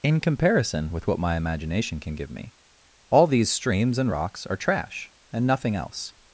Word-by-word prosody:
In 155 +3 +4
comparison 135 - +2
with 80 - -7
what - - 0
my 85 -1 0
imagination 80 +2 -3
can 75 +1 -9
give 70 -2 -9
me, - - -13 0.6
all 170 - +9
these 120 -8 +3
streams 120 +6 +1
and 130 -3 +1
rocks 115 - -4
are - - -4
trash, - - -3 0.2
and 120 +2 -1
nothing 130 -4 +1
else." 95 - -7
110 Hz, 180 wpm, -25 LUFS, 80-130 Hz, 0.6 s, all